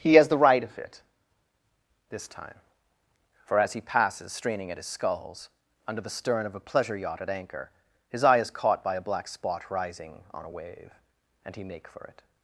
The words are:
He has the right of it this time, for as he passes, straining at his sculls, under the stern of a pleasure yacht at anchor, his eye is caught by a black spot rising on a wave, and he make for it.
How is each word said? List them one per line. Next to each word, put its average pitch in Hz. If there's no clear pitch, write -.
He 160
has 151
the 151
right 131
of -
it -
this 107
time, -
for 104
as 101
he 113
passes, 98
straining 98
at 85
his 80
sculls, 87
under 110
the 98
stern 113
of 98
a 101
pleasure 110
yacht 87
at 92
anchor, 90
his 120
eye 131
is 113
caught -
by 92
a 92
black 92
spot -
rising 87
on 80
a 80
wave, 85
and 95
he 98
make 87
for -
it. -